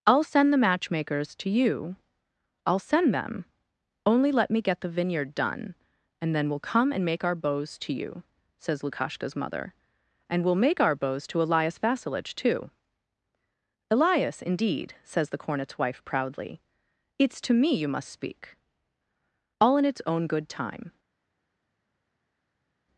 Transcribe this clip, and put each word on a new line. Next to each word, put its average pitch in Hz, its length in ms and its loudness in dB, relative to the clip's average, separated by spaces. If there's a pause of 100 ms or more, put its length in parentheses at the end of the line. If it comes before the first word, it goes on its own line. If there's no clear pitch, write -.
'I'll 269 160 6
send 285 280 4
the 269 120 4
matchmakers 160 720 0
to - 140 -6
you 190 460 0 (680)
I'll 185 140 2
send 302 340 2
them! 147 320 -4 (600)
Only 254 260 4
let 247 200 2
me 226 100 2
get 185 200 -2
the 180 80 -6
vineyard 165 460 -2
done 131 400 -4 (440)
and 165 160 0
then 147 140 0
we'll 143 100 -2
come 247 320 2
and 190 140 -2
make 165 180 -2
our 175 120 0
bows 147 440 -4
to - 140 -6
you,' 127 300 -8 (340)
says 151 260 -4
Lukashka's 139 520 -6
mother. 131 400 -8 (540)
'And 175 140 0
we'll 180 260 2
make 359 100 -2
our 165 160 4
bows 135 320 -4
to 165 140 -2
Elias 160 380 0
Vasilich 208 560 -4
too.' - 340 -2 (1200)
'Elias, 247 540 2
indeed!' 180 500 -2 (100)
says 160 260 -2
the - 80 -6
cornet's 139 420 -4
wife 127 240 -4
proudly. - 580 -6 (580)
'It's 269 220 2
to - 120 0
me 269 200 4
you 151 140 -2
must 135 220 -4
speak! - 460 -12 (1040)
All 254 180 6
in 285 80 4
its 277 200 -2
own 165 220 0
good 156 220 -2
time.' - 440 -8 (2000)